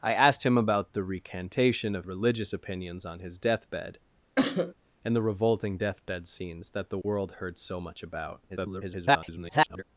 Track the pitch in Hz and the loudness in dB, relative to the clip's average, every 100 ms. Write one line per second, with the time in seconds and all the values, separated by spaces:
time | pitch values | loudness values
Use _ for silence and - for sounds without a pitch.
0 | 104 107 143 135 127 123 110 104 95 107 | 2 6 6 6 4 6 6 2 0 -4
1 | 95 95 - 90 90 - 127 117 110 98 | -4 -6 -6 -8 -4 4 4 4 -2 -4
2 | 87 92 113 113 107 95 - 92 90 90 | -6 0 2 2 -4 -6 -6 -6 -6 -8
3 | 87 85 92 87 113 113 _ 85 92 90 | -10 -10 -12 -2 0 0 _ -8 -8 -14
4 | _ _ _ - 262 - 175 - _ _ | _ _ _ 0 2 0 -2 -6 _ _
5 | 117 117 110 101 113 107 104 92 104 - | 0 2 2 4 4 4 0 0 -2 -2
6 | - 92 85 - 90 82 85 101 92 98 | -6 -8 -8 -10 -10 -10 -10 -8 -4 -4
7 | 104 104 95 - 90 82 - 90 85 - | 0 -2 -2 -6 -8 -8 -8 -8 -8 -10
8 | 82 80 78 - _ 92 92 95 95 92 | -10 -8 -8 -10 _ -6 -4 -4 -6 -4
9 | 87 113 82 85 85 - - 92 - | 2 2 2 -10 -2 2 2 0 -14